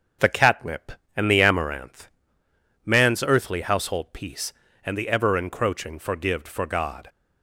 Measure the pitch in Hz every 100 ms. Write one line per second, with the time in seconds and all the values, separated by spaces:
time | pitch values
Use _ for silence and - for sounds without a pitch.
0 | _ _ 107 - 131 - - 76 - -
1 | _ - 104 101 98 90 76 69 65 -
2 | - _ _ _ _ _ _ _ - 117
3 | 123 117 143 135 - 90 85 98 - 90
4 | - - 92 - - _ _ _ - 101
5 | 107 113 113 92 90 - 110 87 78 80
6 | - 90 92 82 - - 85 87 76 62
7 | - _ _ _